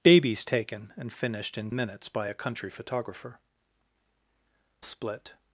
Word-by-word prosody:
Babies 170 - +10
taken 110 -3 -1
and 120 -2 -8
finished 110 -4 -3
in 110 0 -5
minutes 115 -6 -2
by 105 - -2
a 100 - -3
country 115 -6 -5
photographer. 125 +3 -6 1.5
Split. - - -4
115 Hz, 120 wpm, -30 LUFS, 105-125 Hz, 1.5 s, Babies